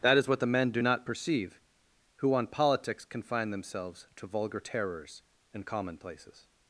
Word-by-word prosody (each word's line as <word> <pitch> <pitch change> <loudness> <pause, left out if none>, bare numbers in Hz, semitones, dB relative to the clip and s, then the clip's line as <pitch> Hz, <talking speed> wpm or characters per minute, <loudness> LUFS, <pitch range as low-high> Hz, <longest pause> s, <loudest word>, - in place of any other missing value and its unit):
That 130 +3 +9
is 140 - +5
what 135 -1 +3
the 125 - +2
men 125 +1 +4
do 120 +1 0
not 125 +1 +3
perceive 115 -2 -2 0.6
who, 135 -1 +4
on 125 -3 +3
politics, 140 +3 +2
confine 115 -1 -3
themselves 90 -3 -8
to - - -12
vulgar 105 0 -3
terrors - - -5 0.3
and 100 -2 -11
commonplaces. 95 -7 -9
120 Hz, 160 wpm, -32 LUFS, 105-130 Hz, 0.6 s, That